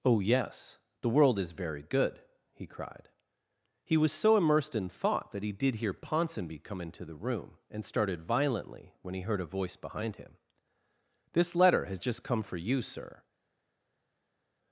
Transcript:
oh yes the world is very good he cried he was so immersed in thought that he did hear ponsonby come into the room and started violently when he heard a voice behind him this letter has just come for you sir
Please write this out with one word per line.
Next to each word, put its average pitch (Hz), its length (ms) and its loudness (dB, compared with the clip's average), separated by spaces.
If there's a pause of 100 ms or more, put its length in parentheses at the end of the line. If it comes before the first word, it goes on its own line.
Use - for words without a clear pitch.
oh 120 160 6
yes 107 600 0 (220)
the 117 80 0
world 127 280 4
is 90 140 -2
very 80 320 -4
good 131 380 0 (320)
he 92 140 -12
cried - 420 -12 (760)
he 160 120 0
was 151 160 2
so 220 240 4
immersed 151 380 2
in 95 140 0
thought - 420 -2
that 101 120 -4
he 104 80 -2
did 120 260 0
hear 104 160 0
ponsonby 104 680 -4
come 92 220 -8
into 85 240 -8
the 78 100 -10
room 85 440 -6 (120)
and 107 140 -6
started 95 380 0
violently 104 800 -2
when 92 140 -6
he 92 60 -4
heard 98 200 -2
a 87 40 -2
voice 92 320 -4
behind 104 400 -6
him - 200 -18 (960)
this 170 220 2
letter 165 320 6
has 95 120 -4
just - 240 -4
come 110 200 0
for - 140 -6
you 117 240 0
sir - 420 -10 (1500)